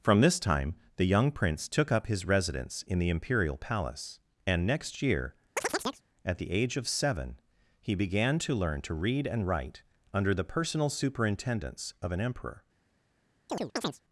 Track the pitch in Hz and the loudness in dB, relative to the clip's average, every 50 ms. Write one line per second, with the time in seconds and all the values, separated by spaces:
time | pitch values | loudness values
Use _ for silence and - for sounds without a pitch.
0 | - - 104 101 127 175 180 - - 101 80 71 67 73 90 - - - _ - | 6 8 8 8 8 6 4 2 2 2 2 2 2 -2 -4 -8 -14 -18 _ 2
1 | 90 90 98 104 123 147 147 - 107 85 80 78 - - - - 151 - 117 110 | 4 6 6 6 4 4 2 2 0 0 0 -2 -6 -2 0 0 2 4 2 0
2 | - - 110 95 87 85 98 98 87 85 69 65 64 - - - - - 92 87 | 2 0 -4 -2 2 2 2 4 2 0 -4 -4 -6 -6 -10 -12 -4 -2 0 2
3 | 85 87 85 82 - - 127 113 90 76 67 - - - 117 104 82 60 67 - | 2 2 0 0 0 0 2 2 2 0 -2 -6 -6 -4 -2 -2 -2 -4 -6 -8
4 | - - - _ _ _ _ _ _ 95 92 85 87 104 139 156 - - - - | -14 -14 -16 _ _ _ _ _ _ 0 2 2 2 0 0 -2 -4 -10 -8 -2
5 | - 135 98 69 62 64 - _ _ _ _ - - 480 - - - - - - | 0 2 2 0 0 -6 -10 _ _ _ _ -4 -2 -2 -2 0 -2 -4 -6 -6
6 | _ _ _ _ _ - 87 - - - 87 101 123 123 - 139 120 - - - | _ _ _ _ _ -6 -4 -4 -4 -2 0 0 0 0 -2 -4 -4 -2 -2 0
7 | - 143 120 80 65 62 62 - _ _ _ _ _ _ _ _ _ - 104 87 | 0 0 0 -2 -6 -8 -10 -14 _ _ _ _ _ _ _ _ _ -2 0 0
8 | 101 87 98 104 113 131 147 165 - - 139 104 92 80 76 71 - - 85 78 | 0 0 2 0 2 2 0 0 0 -2 0 0 0 0 -2 -4 -4 -6 -4 -2
9 | 87 110 131 139 143 - 104 117 98 90 92 76 65 - - - _ _ _ _ | -2 -2 -2 -2 -2 -2 -2 -2 0 0 0 -2 -4 -8 -14 -18 _ _ _ _
10 | _ _ - 98 98 98 98 90 90 - - 160 165 - - 156 147 143 - - | _ _ -2 0 2 2 2 0 -2 -2 -2 -4 -4 -2 -2 -2 -2 -2 -2 -2
11 | - 135 - - 113 107 101 - - 127 120 107 73 64 - - - - - _ | -2 -2 0 0 0 0 0 -2 -2 -4 -4 -4 -4 -8 -10 -10 -14 -14 -12 _
12 | - 87 87 90 110 123 123 - - 58 - - _ _ _ _ _ _ _ _ | -6 -4 -2 -2 -2 -4 -6 -6 -10 -12 -12 -14 _ _ _ _ _ _ _ _
13 | _ _ _ _ _ _ _ _ _ - 320 330 - - _ - - 175 135 - | _ _ _ _ _ _ _ _ _ -8 -6 -4 -4 -4 _ -4 -4 -4 -6 -8
14 | _ _ | _ _